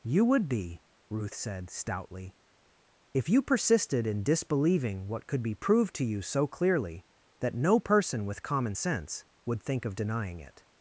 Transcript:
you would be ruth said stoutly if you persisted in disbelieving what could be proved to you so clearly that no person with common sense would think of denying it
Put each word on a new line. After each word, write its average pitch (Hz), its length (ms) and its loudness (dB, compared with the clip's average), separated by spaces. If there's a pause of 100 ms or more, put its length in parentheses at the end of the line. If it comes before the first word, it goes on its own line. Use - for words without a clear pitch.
you 160 220 4
would 240 240 2
be 90 320 -4 (300)
ruth 107 240 -4
said 95 360 -8
stoutly 92 640 -8 (800)
if 135 140 0
you 240 140 6
persisted 214 680 2
in 104 160 -2
disbelieving 139 840 0
what 110 180 -6
could 131 160 -2
be 113 100 -2
proved 208 420 2
to 135 100 -2
you 107 160 -2
so 139 260 0
clearly 120 580 -2 (360)
that 123 140 -2
no 175 260 4
person 180 440 2
with 101 160 -6
common 123 360 -2
sense 117 500 -6 (220)
would 117 160 -4
think 131 240 -2
of 98 80 -4
denying 104 440 -4
it - 260 -18 (160)